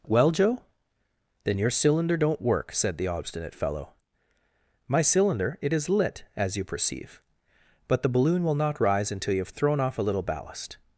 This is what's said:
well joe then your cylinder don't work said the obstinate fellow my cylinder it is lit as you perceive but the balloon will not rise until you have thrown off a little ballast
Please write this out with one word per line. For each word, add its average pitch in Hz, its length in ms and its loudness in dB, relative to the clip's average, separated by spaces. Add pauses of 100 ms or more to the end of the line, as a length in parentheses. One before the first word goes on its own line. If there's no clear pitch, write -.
well 123 280 4
joe 208 320 2 (800)
then 98 160 0
your 107 100 2
cylinder 165 480 2
don't 156 260 0
work 104 300 0
said 90 260 -2
the 90 120 -2
obstinate 82 440 -6
fellow 73 420 -6 (920)
my 143 140 2
cylinder 156 600 2
it 143 120 0
is 151 160 -2
lit 190 340 0 (140)
as 98 180 -2
you 98 80 -2
perceive - 580 -6 (680)
but 131 140 2
the 135 60 0
balloon 156 360 2
will 156 100 2
not 147 260 -2
rise 101 300 2
until 101 220 -2
you 95 80 2
have 92 80 -6
thrown 147 320 0
off 131 180 -2
a 107 40 0
little 98 200 0
ballast - 540 -8 (200)